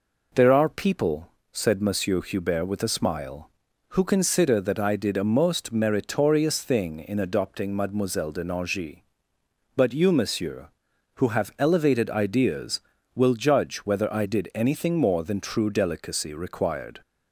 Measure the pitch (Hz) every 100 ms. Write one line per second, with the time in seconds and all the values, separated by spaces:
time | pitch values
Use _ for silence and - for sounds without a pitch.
0 | _ _ _ - 127 135 151 - 196 185
1 | 92 76 85 _ _ - - 98 101 92
2 | - 92 - 101 87 82 92 98 113 -
3 | 101 78 67 71 - _ _ _ _ -
4 | 185 196 180 - 160 107 98 98 104 104
5 | 104 98 107 117 175 165 - 113 110 104
6 | - - 147 151 156 - - 120 87 78
7 | - 104 92 101 95 - 98 101 98 104
8 | 98 95 78 80 85 90 87 98 80 69
9 | _ _ _ _ _ _ _ - 123 135
10 | 185 160 98 - 80 65 69 _ _ _
11 | _ - 127 113 101 - 143 175 147 120
12 | 110 107 101 113 120 71 - - _ _
13 | _ - 127 117 135 139 82 - - 101
14 | 107 107 104 107 87 - 120 156 170 170
15 | 117 87 82 101 - - 107 104 92 80
16 | - - 80 76 90 - 90 73 58 60
17 | _ _ _